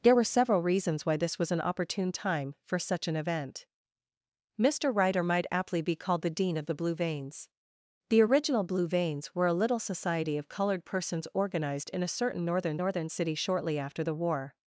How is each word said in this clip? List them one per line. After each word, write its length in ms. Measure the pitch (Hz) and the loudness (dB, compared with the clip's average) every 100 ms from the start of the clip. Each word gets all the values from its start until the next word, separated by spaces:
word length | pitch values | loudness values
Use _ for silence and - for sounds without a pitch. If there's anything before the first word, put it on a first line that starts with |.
There 120 | 233 | 8
were 120 | 247 | 6
several 380 | 220 240 254 190 | 4 2 2 2
reasons 420 | 175 190 180 156 | 2 0 0 -2
why 120 | - 156 | 0 0
this 220 | 165 - | -2 -2
was 120 | 170 | -2
an 100 | 165 | 0
opportune 520 | 170 180 175 - 185 | -2 -2 -4 -2 -4
time 420 | - 202 160 139 - | -2 -4 -2 -4 -10
for 160 | - 180 | -6 -6
such 300 | - 175 - | -2 -4 -2
an 80 | 160 | -2
event. 500 | 160 165 135 - - _ _ _ _ _ _ _ _ - | -2 -4 -6 -12 -20 _ _ _ _ _ _ _ _ 2
Mister 360 | 240 - 285 | 2 4 0
Ryder 320 | 208 185 190 | 4 4 4
might 220 | 175 175 175 | 2 0 0
aptly 300 | 180 185 170 | -4 -2 -2
be 160 | 160 165 | -2 -2
called 240 | - 175 | 0 0
the 100 | 175 | 0
dean 260 | 160 185 160 | 0 0 0
of 100 | 151 | -2
the 80 | |
Blue 200 | 156 170 | -2 -2
Veins. 540 | 165 170 147 135 - - _ _ _ _ _ _ | 0 -2 -2 -8 -12 -20 _ _ _ _ _ _
The 120 | 220 | 6
original 420 | 220 277 302 247 | 8 4 4 0
Blue 240 | 180 185 170 | 2 0 2
Veins 480 | 175 170 147 - | 2 0 -2 -6
were 120 | 180 175 | 0 2
a 60 | |
little 280 | 170 226 240 | 2 0 0
society 560 | - 180 180 165 160 147 | -4 -4 -2 -2 0 -2
of 100 | 143 | -6
colored 380 | - 202 190 | -2 -2 -2
persons 420 | - 185 - 165 - | -2 -4 -4 -6 -4
organized 540 | 190 196 170 147 143 - | -2 -2 -2 -2 -4 -6
in 80 | 185 | -4
a 140 | 180 | -4
certain 300 | - 247 - | -2 -2 0
Northern 340 | 170 180 175 156 | -2 0 -2 -2
Northern 320 | 185 185 160 | -2 -2 -6
city 280 | - 165 156 | -2 -2 -2
shortly 420 | - 185 156 151 | -2 -2 -2 -4
after 260 | 139 - | -4 -4
the 100 | 160 | -4
war. 400 | 156 170 147 135 _ _ | -2 -2 -2 -4 _ _